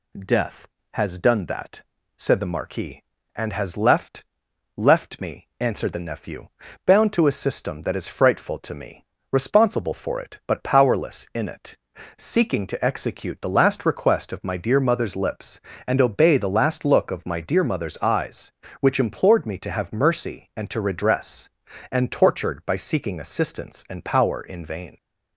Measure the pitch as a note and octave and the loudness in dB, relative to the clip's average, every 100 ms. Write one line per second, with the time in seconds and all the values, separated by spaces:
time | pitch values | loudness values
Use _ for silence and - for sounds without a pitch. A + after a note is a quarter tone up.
0 | _ - F#2+ A#2 E2+ - - _ _ - | _ -16 0 0 0 -8 -20 _ _ -2
1 | G#2 F2+ A#2+ A2+ E2+ G1+ - - _ _ | -2 2 2 2 -2 -8 -8 -16 _ _
2 | _ - - A2+ F#2+ E2 - - E2 C2+ | _ -8 2 2 2 -4 -6 -8 -8 -10
3 | _ _ _ - A2 G2 G2 G#2 A2 D#3+ | _ _ _ -6 -6 -4 -6 0 4 2
4 | - - _ _ _ _ _ - A#2 E3 | 0 -18 _ _ _ _ _ 0 4 4
5 | - - F2+ D2 _ _ A#2+ G#2 G#2 F2 | 2 -10 -10 -10 _ _ -4 -2 -4 -4
6 | E2+ D2 - C#2 - _ - - - G3 | -8 -10 -10 -12 -14 _ -20 -4 4 4
7 | A3 F#3+ D3+ - C#3+ - G2 D2+ F2 F#2 | 4 4 2 2 -4 -4 -8 -6 -4 -4
8 | - - C3 A2 - A2 - D2+ B1 - | -6 4 4 4 -6 -8 -8 -10 -12 -18
9 | _ _ _ C3+ - G#3 A3 A#2+ E2+ D2+ | _ _ _ -2 4 4 4 0 -4 -6
10 | - A1+ - - - G#2+ - C#3 C#3 G#2 | -6 -6 -8 -14 -4 -4 4 4 6 2
11 | C2+ - - A#2 G2 - - - _ - | -2 -10 -10 -6 -6 -8 -16 -18 _ -20
12 | - - - A#3 A#3 A2+ F#2+ - B2+ - | -20 -8 -2 0 2 -2 -4 -2 -2 0
13 | A#2 - F#2 - F#2+ G2+ F3+ - E3 - | -6 -4 -8 -6 0 4 4 2 -4 0
14 | - F2+ - F#2 F#2+ F#2 A2 C3+ C3 A#2+ | 2 2 -2 -8 -6 -4 0 2 2 0
15 | A2+ F#2+ F#2+ - - - - - - C3 | -2 -2 -4 -4 -14 -14 -18 -14 -2 2
16 | B2 G2+ E3 C#3 G2 G2+ C#3 - C#3+ C3+ | 2 4 4 4 2 2 2 0 2 2
17 | - F2+ F2+ E2+ E2 F3 D3 F#2 E2 - | 2 -8 -4 -6 0 0 0 -2 -4 -2
18 | A2 G#2+ C2 - - _ - - C3+ - | 0 0 -2 -10 -20 _ -20 0 0 2
19 | A#2 - F#3 A3+ A#2 F#2 - F#2+ F#2 G#2+ | -2 2 4 4 2 -6 -6 -6 -6 0
20 | D3 E3 - C2+ _ - G#2 A#2 G2+ E2+ | 0 0 -6 -10 _ -10 -6 -2 -2 0
21 | G#2 F2 - - - _ _ - - B2+ | 2 2 -2 -14 -16 _ _ -20 -4 -2
22 | B2+ - F#3 - G2 C#2+ - F#2+ - D3+ | -2 4 2 4 -4 -4 -4 -4 -2 -4
23 | A2 F2 D2+ - D#3+ - - - - F#2 | -4 -6 -6 -4 -4 -4 -12 -14 -12 -10
24 | - C3 G#2 B1+ - F2 D#2+ E2 F2+ _ | -2 2 2 -2 -8 -12 -8 -10 -10 _
25 | _ _ _ | _ _ _